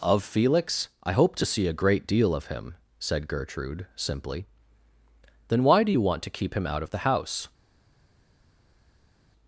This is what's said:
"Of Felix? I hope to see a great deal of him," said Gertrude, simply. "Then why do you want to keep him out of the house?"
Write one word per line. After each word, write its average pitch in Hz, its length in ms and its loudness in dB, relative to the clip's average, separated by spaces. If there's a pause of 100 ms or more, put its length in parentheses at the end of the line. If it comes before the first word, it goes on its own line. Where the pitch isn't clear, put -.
"Of 101 220 2
Felix? 135 640 0 (160)
I - 80 -2
hope 147 240 4
to - 100 0
see 95 220 0
a 82 60 -2
great 98 320 2
deal 104 280 2
of 71 120 -4
him," 58 300 -10 (240)
said 73 280 -4
Gertrude, 69 580 -6 (100)
simply. 73 500 -6 (1040)
"Then 123 140 4
why 180 200 6
do 208 80 0
you 156 120 2
want 87 220 0
to - 60 -10
keep - 260 -6
him 92 120 -2
out 76 160 -2
of 78 80 -8
the 98 100 -6
house?" - 480 -2 (2000)